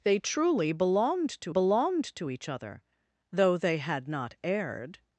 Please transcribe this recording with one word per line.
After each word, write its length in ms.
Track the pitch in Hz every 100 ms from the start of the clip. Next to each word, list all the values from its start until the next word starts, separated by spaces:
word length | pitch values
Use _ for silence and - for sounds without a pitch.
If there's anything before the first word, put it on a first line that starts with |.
They 160 | 208 202
truly 540 | - 302 339 277 156
belonged 560 | 160 185 190 240 359 311 -
to 140 | 185
belonged 560 | 180 185 214 320 359 - -
to 140 | 147
each 200 | 127 -
other, 340 | 131 107 104 _ _ _ _ _
though 260 | 180 190 180
they 200 | 180 160
had 300 | 143 143 131
not 280 | 151 120 -
erred. 560 | 170 208 160 110 131 190 _